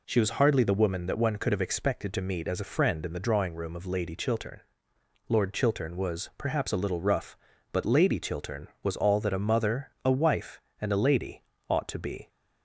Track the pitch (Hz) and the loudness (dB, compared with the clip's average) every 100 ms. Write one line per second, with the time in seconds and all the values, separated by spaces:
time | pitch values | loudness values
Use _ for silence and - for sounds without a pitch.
0 | - 120 107 - 143 139 107 101 107 92 | 2 2 2 4 4 6 4 4 2 2
1 | 87 101 113 107 - 98 95 - 139 127 | -2 0 0 0 -2 0 -2 -2 -2 -2
2 | 98 101 92 90 82 92 101 - 135 80 | -4 -4 -2 -2 -2 -4 -4 0 0 0
3 | 80 87 113 107 92 82 82 85 90 92 | -4 -4 0 0 0 -4 -6 -6 -4 -2
4 | 85 82 - 113 - - _ _ _ _ | -2 -4 -4 -4 -6 -16 _ _ _ _
5 | _ _ _ 113 98 - 120 - 82 87 | _ _ _ 0 2 0 0 0 -6 -2
6 | 95 82 - - 139 143 127 98 95 87 | -2 -4 -8 -8 -4 -4 -2 -2 0 0
7 | 95 87 - - _ _ _ 92 98 135 | 2 0 -2 -20 _ _ _ -2 2 4
8 | 185 95 - 76 - 71 76 _ 101 92 | 4 2 -2 -6 -6 -10 -12 _ -4 0
9 | 101 104 107 95 104 113 110 123 - _ | 2 2 2 0 2 2 2 -2 -6 _
10 | 131 131 156 107 - - _ _ 104 101 | 0 2 2 0 -4 -18 _ _ -2 2
11 | 123 131 67 - _ _ _ 85 - - | 2 2 -2 -12 _ _ _ -2 -2 -6
12 | 80 67 - _ _ _ | -6 -8 -12 _ _ _